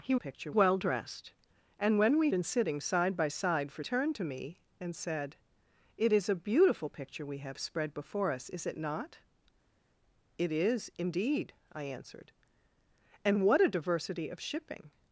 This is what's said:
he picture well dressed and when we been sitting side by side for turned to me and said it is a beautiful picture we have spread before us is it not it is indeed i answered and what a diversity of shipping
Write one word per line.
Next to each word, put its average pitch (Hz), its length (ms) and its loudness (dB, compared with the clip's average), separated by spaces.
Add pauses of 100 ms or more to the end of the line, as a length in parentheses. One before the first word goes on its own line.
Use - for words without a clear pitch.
he 262 120 2
picture 156 400 -4
well 190 240 6
dressed 143 540 -2 (480)
and 208 180 4
when 226 180 4
we 311 180 2
been 185 160 2
sitting 165 360 0
side 180 360 0
by 165 100 2
side 156 460 -2
for 160 100 -10
turned 269 340 -2
to 208 100 -4
me 139 380 -8 (180)
and 175 140 -6
said 147 420 -6 (640)
it 220 140 4
is 208 180 4
a 196 60 2
beautiful 226 520 4
picture - 380 -10
we 143 120 -6
have 135 200 -8
spread 156 360 -4
before 190 360 -2
us 127 180 -4
is 175 160 -8
it - 140 -4
not 160 400 -6 (1200)
it 165 140 -2
is 196 460 0
indeed 185 560 -2 (180)
i 151 120 -8
answered - 480 -12 (920)
and 202 200 2
what 240 160 6
a 381 80 6
diversity 170 600 -2
of - 100 -10
shipping - 520 -8 (200)